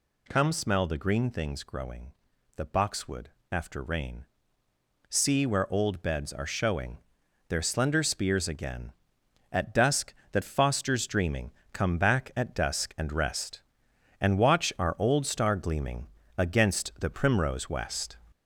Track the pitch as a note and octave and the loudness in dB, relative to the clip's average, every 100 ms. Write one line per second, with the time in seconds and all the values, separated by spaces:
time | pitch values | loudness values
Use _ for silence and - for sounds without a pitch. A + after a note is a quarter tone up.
0 | _ _ _ C3 D3+ D#3 - F#2+ F2 D#2 | _ _ _ 2 2 2 2 2 2 0
1 | F#2+ G#2+ B2 F2 D2+ C#2 - C2+ B1+ A#1 | 2 2 2 -2 -4 -6 -8 -8 -8 -10
2 | A#1+ - _ _ _ - D#2 F#2+ G2+ - | -14 -20 _ _ _ -10 -2 0 0 -2
3 | - C2 A1+ _ _ F2+ - D2 C2+ E2 | -10 -12 -12 _ _ -4 -4 -10 -4 -4
4 | C2 A#1+ - _ _ _ _ _ _ _ | -4 -10 -16 _ _ _ _ _ _ _
5 | _ - - C#3 C#3 G2+ F#2+ G2 G#2 F2+ | _ -2 2 2 2 2 2 2 0 0
6 | F2 D2+ D2 - D2+ - A2+ E2 B1 A#1+ | -2 -2 -4 -8 -6 0 0 0 -4 -12
7 | _ _ _ _ _ E2+ - - C3+ D#3 | _ _ _ _ _ -2 0 0 2 2
8 | D3+ - F#2+ F#2+ E2+ D2+ C2+ B1 A1+ - | 0 -2 0 0 0 -6 -6 -8 -12 -16
9 | _ _ _ _ _ F#2 A2 A#2 C3 C#3 | _ _ _ _ _ -4 2 4 4 2
10 | - - _ G2+ - - C#3 C3+ - B2+ | -4 -18 _ -2 0 2 2 2 0 -2
11 | - G#2+ F2 C2+ B1 _ _ - F#2+ E2+ | 0 0 0 -2 -6 _ _ -2 0 4
12 | G2 C3 - - B2 - D2 - - - | 2 2 -2 -6 -4 -2 -2 -2 -6 -6
13 | D#2 D2+ C#2 - - - _ _ _ _ | -4 0 -2 -2 -10 -14 _ _ _ _
14 | _ _ G2 G2 B2 E3+ - - F2 - | _ _ 2 6 6 4 0 -2 -2 0
15 | G#2+ D3 C3+ - G#2+ G2+ F2 D#2 C2 A#1 | 2 2 0 0 0 0 0 -2 -2 -8
16 | - - _ - F2 A2+ G#2+ - - - | -12 -18 _ -2 2 4 4 2 -6 -6
17 | D#2 - C#3 A2+ D2+ C2 - C2+ A1 - | -6 0 2 2 0 -2 -4 -6 -4 -8
18 | - - - _ | -10 -14 -20 _